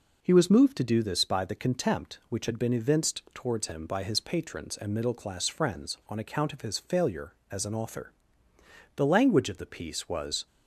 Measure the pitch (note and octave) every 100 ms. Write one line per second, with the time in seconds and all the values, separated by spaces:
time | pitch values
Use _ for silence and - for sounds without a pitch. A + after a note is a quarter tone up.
0 | _ _ - F3+ E3+ G#3+ C4+ - B2+ A#2
1 | G#2+ F2 - F#2+ F#2 G#2+ C3 B2 G#3+ C3
2 | - - _ A2+ - A#2 A#2+ A#2+ A2+ D#3
3 | D#3 - _ - B2 A2+ - D#2+ E2 G2
4 | F#2+ G#2+ - E3+ D#3+ E2 - - G#2 G#2+
5 | A#2+ A2+ G#2 F2+ - - D3+ D#2+ C#2 -
6 | - G#2+ A2 - D3+ C#3+ A2+ - _ F3+
7 | D#3+ D#2+ C#2+ _ _ G2+ G#2 A2 A2+ -
8 | - _ _ _ _ _ - - - -
9 | C#3+ F#3 C4+ D#3+ G#2+ G2 F2 - E2 -
10 | - E2 D2 - - _